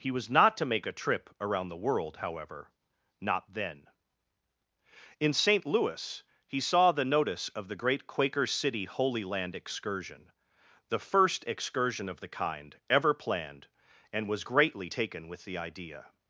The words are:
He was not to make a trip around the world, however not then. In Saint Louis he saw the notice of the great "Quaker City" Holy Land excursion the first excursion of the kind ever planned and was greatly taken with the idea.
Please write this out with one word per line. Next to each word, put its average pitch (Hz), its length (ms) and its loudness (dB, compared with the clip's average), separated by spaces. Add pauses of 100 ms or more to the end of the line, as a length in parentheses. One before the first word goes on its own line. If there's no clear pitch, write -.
He 135 80 -2
was 123 220 -4
not 185 260 6
to 165 80 0
make 110 220 0
a 92 100 -8
trip - 320 -2 (100)
around 98 300 0
the 85 80 -8
world, 92 400 -2
however 78 540 -8 (500)
not 95 320 -2
then. 85 320 -6 (1300)
In 151 120 4
Saint 202 320 2
Louis 147 600 -2 (240)
he 139 120 -4
saw 180 320 6
the 143 140 0
notice 135 440 0
of 101 180 -10
the 101 80 -6
great 123 320 -2
"Quaker 139 400 0
City" 113 380 -2
Holy 123 380 -2
Land 92 300 -4
excursion 90 800 -8 (580)
the 113 80 0
first - 480 4
excursion 113 640 -2
of 80 100 -8
the 92 80 -10
kind 76 500 -6 (120)
ever 147 240 6
planned 80 540 -4 (440)
and 110 160 -2
was 104 160 -2
greatly 127 480 0
taken 82 440 -6
with 87 160 -12
the 92 100 -8
idea. 85 520 -10 (220)